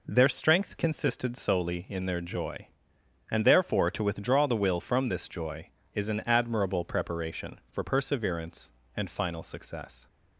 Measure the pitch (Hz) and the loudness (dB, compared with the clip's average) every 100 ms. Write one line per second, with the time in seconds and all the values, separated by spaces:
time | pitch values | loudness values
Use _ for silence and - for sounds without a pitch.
0 | - 110 135 - - 170 202 - 165 151 | 2 4 4 4 2 2 0 -2 -2 0
1 | 143 - 123 123 - 92 85 87 90 95 | -2 -2 -4 -2 0 2 2 -4 -4 -4
2 | 92 87 87 95 78 73 - _ _ _ | -2 -2 -2 -4 -4 -6 -14 _ _ _
3 | _ _ - 110 110 160 175 104 87 - | _ _ -2 2 6 6 4 2 2 2
4 | 101 98 101 135 147 113 98 87 - 127 | -2 0 2 2 4 2 2 2 0 0
5 | 131 90 - 90 80 73 - _ _ 107 | 0 -2 -4 -6 -6 -6 -12 _ _ -4
6 | 104 107 117 120 120 113 95 90 87 95 | -2 -2 2 0 2 0 0 0 0 -2
7 | - 85 82 - 82 - _ - 92 135 | -2 -4 -4 -6 -10 -14 _ -6 0 -2
8 | - 127 107 85 82 - - _ _ - | 0 -2 0 -2 -6 -10 -16 _ _ -6
9 | 98 - 90 82 - - - 80 - - | -4 -2 -2 -4 -8 -10 -10 -10 -10 -14
10 | - _ _ | -18 _ _